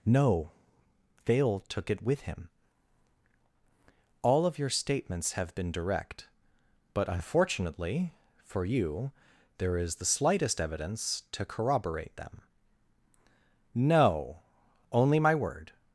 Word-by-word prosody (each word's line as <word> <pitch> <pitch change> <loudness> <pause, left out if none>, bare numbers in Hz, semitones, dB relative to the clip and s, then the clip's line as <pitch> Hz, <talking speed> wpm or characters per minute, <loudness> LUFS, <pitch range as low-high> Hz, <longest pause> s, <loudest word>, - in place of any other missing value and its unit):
"No, 115 - +4 0.7
Vail 115 -4 +3
took - - -8
it 105 -2 -1
with 135 +5 0
him." 85 -1 -11 1.7
"All 140 +8 +5
of 170 -3 -1
your 140 -1 -1
statements 90 - -1
have 90 -1 -5
been 90 -3 -4
direct 90 +3 -4 0.7
but - - 0
unfortunately, 95 - -1 0.3
for 90 - -4
you 125 - -2 0.5
there 90 -1 0
is 85 -1 -3
the - - -10
slightest - - +3
evidence 80 +7 -3
to - - -4
corroborate - - -2
them." - - -14 1.3
"No, 130 - +4 0.5
only 135 +6 +5
my 155 0 +6
word." 80 - -5
110 Hz, 110 wpm, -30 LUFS, 85-140 Hz, 1.7 s, my